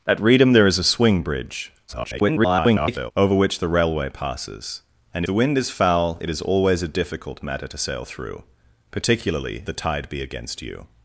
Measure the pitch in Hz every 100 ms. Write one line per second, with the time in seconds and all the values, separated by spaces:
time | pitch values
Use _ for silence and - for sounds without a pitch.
0 | - 101 107 127 131 120 101 92 87 -
1 | 117 95 78 67 62 - - _ - -
2 | - - 202 156 113 - 120 104 82 82
3 | 58 - 98 98 98 - 87 85 85 78
4 | 69 - 69 64 - 52 - - _ _
5 | _ 90 87 101 131 135 123 - 92 87
6 | 85 82 82 76 - 95 95 90 82 90
7 | 82 78 - 65 73 69 67 73 - 64
8 | 60 - 58 50 - _ _ _ _ -
9 | - 117 101 78 65 52 - - 87 73
10 | 67 69 67 62 60 - 58 50 - _